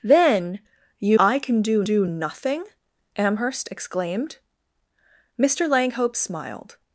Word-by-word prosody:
"Then 210 - +4 0.4
you 215 +2 +4
I 215 +7 +5
can 245 -5 0
do 215 -1 +1
do 210 -1 +2
nothing?" 180 - -4 0.5
Amherst 215 +6 -1
exclaimed. 190 - -5 1.0
Mister 280 +6 +2
Langhope 250 -2 +1
smiled. - - -6
220 Hz, 105 wpm, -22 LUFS, 200-265 Hz, 1.0 s, I